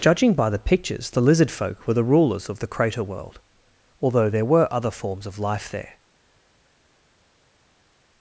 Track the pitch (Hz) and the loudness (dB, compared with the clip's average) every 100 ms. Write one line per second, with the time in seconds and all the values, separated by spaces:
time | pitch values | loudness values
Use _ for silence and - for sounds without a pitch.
0 | 156 175 254 151 110 104 - 185 - - | 4 4 2 2 0 -2 0 0 0 -8
1 | 120 127 123 160 143 - 95 95 - 117 | -4 2 4 4 2 0 -6 -6 -2 0
2 | 117 151 151 92 - 98 - - 117 117 | 2 4 2 -2 -8 -10 -8 -2 -2 -2
3 | 98 95 - - _ _ _ _ _ _ | -8 -10 -14 -18 _ _ _ _ _ _
4 | 135 120 107 110 113 151 127 123 113 - | 0 2 2 0 2 2 2 0 -4 -6
5 | 104 95 101 98 104 104 - 101 - _ | -10 -8 -10 -6 -4 -4 -6 -12 -12 _
6 | _ _ _ _ _ _ _ _ _ _ | _ _ _ _ _ _ _ _ _ _
7 | _ _ _ _ _ _ _ _ _ _ | _ _ _ _ _ _ _ _ _ _
8 | _ _ | _ _